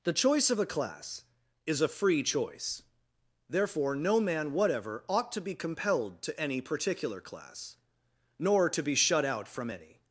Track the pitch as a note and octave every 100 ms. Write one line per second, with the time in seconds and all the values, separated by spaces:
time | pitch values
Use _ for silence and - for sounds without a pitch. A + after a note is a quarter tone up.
0 | - - C4 D4 - G#3+ G3 D#3 A#2 D2+
1 | - - _ _ _ _ - C#3+ D3+ -
2 | G3 D#3 C3 D3 F#2 - - - - _
3 | _ _ _ _ _ E3 G3 D#3+ C#3 C#3
4 | F3 A3+ G3+ D#3+ D3+ D3 G3+ B2 G#2 G#2+
5 | - G3+ A#3 G#3+ F3+ F3+ E3 E3 G3+ E3
6 | G#2 F2+ - - D3 C3 B2 D3 G3 F3
7 | C3+ F#2+ - E2 C#2 - - - _ _
8 | _ _ _ - F3 G3+ E3+ - D3 C3+
9 | - E3 C#3 A#2 G2 - A#2 F#2+ D#2+ -
10 | _